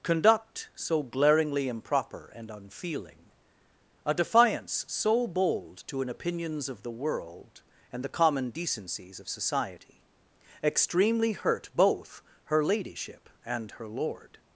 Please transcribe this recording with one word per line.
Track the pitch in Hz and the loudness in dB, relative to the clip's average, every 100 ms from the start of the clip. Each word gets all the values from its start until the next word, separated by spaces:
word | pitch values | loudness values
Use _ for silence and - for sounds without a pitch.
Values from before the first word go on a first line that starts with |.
Conduct, | - 165 196 226 - - - | 2 4 6 4 0 -16 -16
so | - - 160 | -12 -2 -2
glaringly | 131 123 147 156 156 143 135 | 0 4 6 6 4 0 0
improper | 113 - 143 117 - - | -4 0 0 0 -12 -12
and | - 110 | -14 -12
unfeeling, | 107 98 - 175 143 87 - - _ _ _ _ _ _ _ | -12 -14 -10 -6 -6 -8 -16 -20 _ _ _ _ _ _ _
a | - | -2
defiance | 156 170 226 240 147 - - - | 0 4 6 6 2 -6 -8 -6
so | - 214 233 240 | -4 0 2 0
bold | 170 185 113 85 90 | 2 2 0 -4 -16
to | - 135 | -8 -4
an | 127 | -4
opinions | 120 170 175 165 156 135 | -4 -4 -4 -4 -4 -6
of | 113 | -8
the | 120 | -8
world | 117 151 117 85 87 - - _ _ _ | -4 -2 -2 -6 -14 -18 -20 _ _ _
and | 127 | -8
the | 127 | -6
common | - 165 139 127 | 4 4 4 -4
decencies | 135 170 - 92 - 92 98 | -6 -6 -6 -8 -12 -12 -14
of | 95 | -12
society, | - - 143 107 87 - _ _ _ _ _ - - | -6 -2 -2 -2 -8 -20 _ _ _ _ _ -20 -2
extremely | 151 151 - 175 214 226 226 | 0 2 0 2 2 4 0
hurt | 196 180 107 - | 0 0 0 -2
both | 139 196 98 - - _ _ | 4 4 4 -6 -20 _ _
her | - 156 | 0 0
Ladyship | 151 214 120 87 - - - _ | 2 0 -2 -8 -10 -12 -20 _
and | 113 120 110 | -6 -6 -6
her | - 110 | -10 -8
Lord. | 113 151 110 - - _ | -4 -4 -4 -14 -20 _